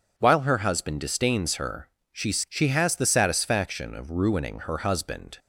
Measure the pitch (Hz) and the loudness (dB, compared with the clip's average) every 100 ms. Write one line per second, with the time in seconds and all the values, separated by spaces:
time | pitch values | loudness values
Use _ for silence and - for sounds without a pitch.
0 | _ _ 117 151 135 120 104 87 - 73 | _ _ 6 6 4 0 0 -2 -2 -4
1 | 71 - 127 117 82 - 65 50 - _ | -4 0 0 0 -2 -4 -6 -8 -16 _
2 | _ - 107 - - - 147 139 170 - | _ -6 -4 -4 -6 -2 0 2 0 0
3 | 127 123 95 - - 110 90 - 57 55 | 2 4 4 2 0 0 -2 -6 -8 -10
4 | 69 82 101 95 65 52 - 80 101 90 | -6 0 2 2 -2 -8 -6 -2 0 -2
5 | - 50 50 - | -4 -10 -12 -20